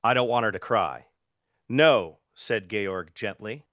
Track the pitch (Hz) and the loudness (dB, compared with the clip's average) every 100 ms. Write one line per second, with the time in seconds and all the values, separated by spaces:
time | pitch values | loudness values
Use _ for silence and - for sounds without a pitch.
0 | 113 127 123 120 113 95 - 113 82 62 | 2 2 2 0 0 -4 -2 0 0 -4
1 | _ _ _ _ _ _ - 127 156 123 | _ _ _ _ _ _ -4 4 6 4
2 | 82 76 _ - - 113 92 107 98 95 | 0 -14 _ -20 -4 -4 -2 -4 -4 -6
3 | 82 - 104 92 107 139 _ | -8 -8 -8 -8 -12 -12 _